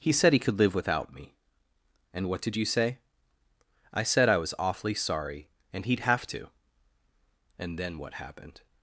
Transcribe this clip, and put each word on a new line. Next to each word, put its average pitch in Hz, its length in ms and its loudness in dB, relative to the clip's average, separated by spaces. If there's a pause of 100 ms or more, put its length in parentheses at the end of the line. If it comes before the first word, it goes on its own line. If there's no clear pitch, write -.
"He 156 100 2
said 156 220 6
he 131 60 4
could 107 180 0
live 101 160 6
without 85 400 -2
me." 69 220 -18 (760)
"And 92 160 -4
what 90 140 -2
did 107 160 -4
you 110 80 0
say?" 117 320 0 (960)
"I 110 120 -2
said 127 240 4
I 101 80 6
was 82 200 -4
awfully 95 380 -2
sorry, 76 540 -6 (240)
and 92 120 -8
he'd 120 140 0
have 120 280 0
to." - 240 -12 (1080)
"And 82 180 -6
then 87 220 -6
what - 140 -12
happened?" - 480 -14 (220)